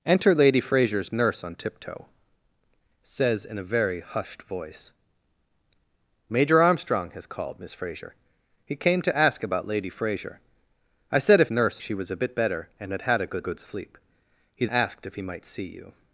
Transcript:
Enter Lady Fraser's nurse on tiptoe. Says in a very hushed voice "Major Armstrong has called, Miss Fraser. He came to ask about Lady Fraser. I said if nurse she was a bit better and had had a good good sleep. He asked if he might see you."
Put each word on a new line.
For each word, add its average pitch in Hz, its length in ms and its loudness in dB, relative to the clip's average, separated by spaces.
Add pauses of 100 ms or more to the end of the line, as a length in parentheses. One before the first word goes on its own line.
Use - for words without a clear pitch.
Enter 185 300 4
Lady 139 260 6
Fraser's 113 540 0
nurse 95 300 0
on 85 100 -10
tiptoe. - 540 -12 (960)
Says 117 420 0
in 107 140 -8
a 98 40 -8
very 92 380 0
hushed - 400 -8
voice 82 520 -10 (1300)
"Major 143 320 4
Armstrong 127 520 2
has - 160 -14
called, 87 340 -8
Miss 92 140 -14
Fraser. - 420 -10 (500)
He 143 120 -6
came 180 240 2
to - 160 0
ask 147 260 4
about 92 240 -2
Lady 104 220 -2
Fraser. - 500 -6 (720)
I 139 80 4
said 196 220 8
if 151 100 4
nurse 113 300 0
she - 160 -6
was 95 160 -6
a 90 60 -4
bit 123 180 -2
better 95 340 -2 (100)
and 98 120 -10
had 95 120 -4
had 117 200 2
a 85 40 -4
good 113 200 -6
good 85 200 -6
sleep. - 360 -12 (600)
He 123 120 -2
asked 117 380 -2
if 95 100 -10
he 101 60 -8
might 90 240 -10
see - 220 -8
you." 90 260 -16 (200)